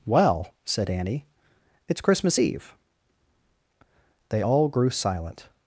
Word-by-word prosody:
"Well," -, -, +3 dB
said 100 Hz, -3 st, -1 dB
Annie, 95 Hz, +11 st, -4 dB, 0.6 s
"it's 170 Hz, -, -3 dB
Christmas 190 Hz, -3 st, +3 dB
Eve." -, -, -1 dB, 1.6 s
They 110 Hz, -1 st, -1 dB
all 135 Hz, +8 st, +3 dB
grew 130 Hz, -2 st, +1 dB
silent. 90 Hz, -8 st, -4 dB
125 Hz, 105 wpm, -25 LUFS, 95-150 Hz, 1.6 s, Well